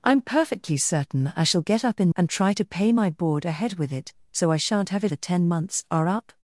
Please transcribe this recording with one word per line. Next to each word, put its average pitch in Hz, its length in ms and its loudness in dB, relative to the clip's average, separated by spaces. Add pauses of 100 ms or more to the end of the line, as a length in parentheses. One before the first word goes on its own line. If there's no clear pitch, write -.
I'm 262 180 4
perfectly 233 560 -2
certain 139 580 0
I 165 80 0
shall 165 180 2
get 214 240 0
up 233 140 -2
in 185 160 4
and 175 140 2
try 196 240 0
to 202 120 -2
pay 208 280 0
my 214 180 2
board 156 340 -2
ahead 175 300 -4
with 143 180 -4
it, 131 200 -8 (180)
so 160 220 0
I 156 40 2
shan't 196 340 -2
have 202 120 -2
it 202 100 0
the 147 80 -2
ten 175 320 0
months 170 420 -2
are 165 200 0
up! 208 240 -4 (200)